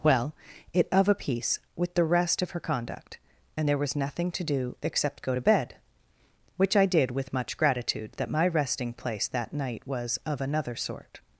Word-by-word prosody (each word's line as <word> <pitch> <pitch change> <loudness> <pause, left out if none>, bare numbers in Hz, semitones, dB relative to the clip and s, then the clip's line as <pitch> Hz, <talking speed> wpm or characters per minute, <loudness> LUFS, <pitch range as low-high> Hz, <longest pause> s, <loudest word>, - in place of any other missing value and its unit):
Well, 145 -1 +4 0.4
it 175 -1 +4
of 190 +1 +5
a 205 - +6
piece 125 -9 -1 0.2
with 175 +1 -2
the 175 -2 +4
rest 175 +2 +3
of 180 - -2
her 175 - -4
conduct 130 -8 -5 0.4
and 150 -1 +1
there 145 0 +3
was 140 0 -1
nothing 145 +5 -2
to 180 - -2
do 135 -6 -1
except 145 -2 0
go 130 - 0
to 125 - 0
bed, - - +3 0.8
which 190 +2 +3
I 195 - +8
did 165 -9 +3
with 135 +1 -4
much 125 -3 -2
gratitude 120 -4 +1
that - - -3
my 160 +3 +3
resting 140 -8 0
place 110 -3 -3
that 120 0 -4
night 130 -6 -4
was 120 -3 -2
of 145 -3 -2
another 135 -3 -2
sort. - - -7
145 Hz, 195 wpm, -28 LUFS, 125-170 Hz, 0.8 s, I